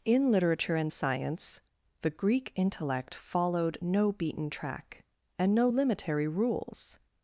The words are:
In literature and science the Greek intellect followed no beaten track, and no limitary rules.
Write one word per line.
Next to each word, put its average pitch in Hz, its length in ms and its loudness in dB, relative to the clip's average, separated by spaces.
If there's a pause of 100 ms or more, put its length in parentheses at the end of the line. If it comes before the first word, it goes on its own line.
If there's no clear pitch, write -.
In 254 280 4
literature 175 440 2
and 156 160 0
science 139 680 -4 (440)
the 160 60 0
Greek 226 460 0
intellect 147 580 -2
followed 175 680 -2
no 202 320 2
beaten 156 360 -4
track, - 560 -10 (360)
and 196 160 4
no 240 120 4
limitary 233 640 0
rules. - 720 -4 (240)